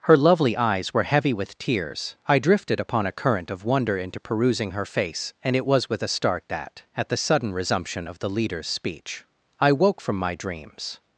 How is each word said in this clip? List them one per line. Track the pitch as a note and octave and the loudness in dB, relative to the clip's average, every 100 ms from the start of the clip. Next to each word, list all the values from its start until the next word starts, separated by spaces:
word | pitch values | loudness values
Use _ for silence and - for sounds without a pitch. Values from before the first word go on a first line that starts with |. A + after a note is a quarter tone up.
Her | - D#3 | 8 8
lovely | D3+ F3 C3+ G#2+ | 8 6 4 2
eyes | A#2 F#2+ F#2 | 0 0 0
were | A#2 | -2
heavy | F#2+ C#3+ C#3+ | 2 2 2
with | G#2 F#2+ - | -2 -4 -6
tears. | - A2 D#2 - - - - | -2 -2 -2 -10 -12 -10 2
I | C#3+ | 2
drifted | C#3+ G3+ - A2+ | 4 2 2 -4
upon | G2 A#2 | 0 -2
a | F#2+ | -2
current | - C#3 G2+ E2+ | 0 0 0 -2
of | F#2+ | -6
wonder | G#2 C3+ A2 F#2+ | 0 0 0 -2
into | F#2 - | -4 -10
perusing | - A2 B2+ A2+ G#2 | -4 0 2 0 -4
her | G2 | -4
face, | F#2+ - F2+ - - _ | -4 -2 -4 -6 -12 _
and | C3+ | -2
it | B2+ | -2
was | A#2+ C3+ - | 2 0 0
with | G#2+ | -4
a | G#2+ | -4
start | - A#2 F2+ _ | -2 -2 -2 _
that, | E2 C2+ - _ - | -10 -10 -16 _ -8
at | - | -4
the | A#2+ | -4
sudden | - D3+ A2+ | 0 0 0
resumption | F#2 F#2 G2+ F2 G2 E2 | -4 -2 -2 -2 -8 -8
of | F2+ | -8
the | G2+ | -4
leader's | G2+ G#2+ E2+ - | -2 -2 -4 -6
speech, | - - D#2+ - - _ _ _ _ | -6 -6 -8 -14 -14 _ _ _ _
I | C#3+ | 2
woke | C#3 G3 - | 4 2 2
from | - | -4
my | G2+ F2+ F2 | -2 -2 -4
dreams. | G2 E2 D2+ - - - _ | -6 -8 -12 -14 -14 -14 _